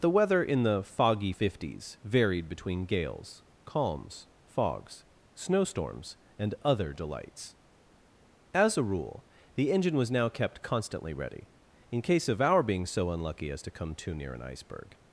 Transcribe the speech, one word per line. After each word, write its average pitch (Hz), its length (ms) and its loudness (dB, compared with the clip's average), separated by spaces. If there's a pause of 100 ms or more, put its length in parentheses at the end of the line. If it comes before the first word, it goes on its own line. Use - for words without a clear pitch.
The 170 80 4
weather 190 340 4
in 131 200 2
the 104 180 2
"Foggy 104 500 0
Fifties" 90 760 -4
varied 101 420 4
between 90 380 -4
gales, 80 580 -4 (220)
calms, 90 640 -4 (160)
fogs, - 580 -2 (320)
snowstorms, 95 800 -2 (240)
and 104 220 -2
other 101 320 2
delights. - 640 -10 (960)
As 214 240 4
a 147 60 4
rule, 90 440 -2 (280)
the 143 180 2
engine 180 240 4
was 123 120 4
now 120 200 2
kept - 340 -2
constantly 107 500 -4
ready, 65 360 -8 (420)
in 120 100 0
case 170 280 2
of 110 120 2
our 165 220 6
being 95 220 2
so 90 260 0
unlucky 80 400 -4
as 69 120 -6
to - 80 -10
come 80 220 -6
too 82 220 -6
near 69 180 -6
an 60 80 -10
iceberg. 58 560 -14 (160)